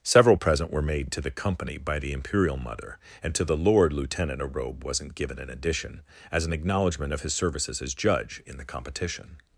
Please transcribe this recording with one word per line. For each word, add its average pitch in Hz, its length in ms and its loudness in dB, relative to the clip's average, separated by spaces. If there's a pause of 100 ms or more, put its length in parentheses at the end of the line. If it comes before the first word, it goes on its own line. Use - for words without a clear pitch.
Several 120 320 10
present 82 380 2
were 76 100 0
made 73 300 -2
to - 80 -4
the 69 100 -4
company 71 460 -4
by 73 240 -4
the 69 140 -6
Imperial 73 420 0
mother, 58 420 -10 (240)
and 85 140 -4
to 92 80 0
the 82 120 2
Lord 87 360 6
Lieutenant 69 480 -4
a 69 60 -2
robe 65 360 -6
wasn't 69 320 -6
given 65 240 -6
in 65 120 -12
addition, 69 520 -4 (300)
as 82 140 0
an 82 80 -2
acknowledgment 82 580 0
of 73 80 -4
his - 140 -4
services - 480 -2
as 65 120 -6
judge 65 540 0
in 65 120 -14
the - 60 -12
competition. - 760 -8 (180)